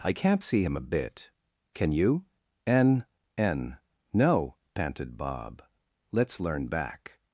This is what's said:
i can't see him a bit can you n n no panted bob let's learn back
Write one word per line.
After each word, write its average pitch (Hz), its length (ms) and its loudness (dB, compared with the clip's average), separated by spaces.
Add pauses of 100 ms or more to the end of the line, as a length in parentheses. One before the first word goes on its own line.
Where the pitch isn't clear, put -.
i 92 100 2
can't 190 320 2
see 104 220 2
him 71 140 0
a 69 60 -4
bit 64 500 -4 (420)
can 78 200 0
you 120 320 2 (420)
n 127 380 4 (320)
n 69 400 -2 (360)
no 104 440 2 (180)
panted 69 420 -6
bob 60 460 -8 (480)
let's 120 300 -2
learn 76 260 -2
back 67 520 -8 (140)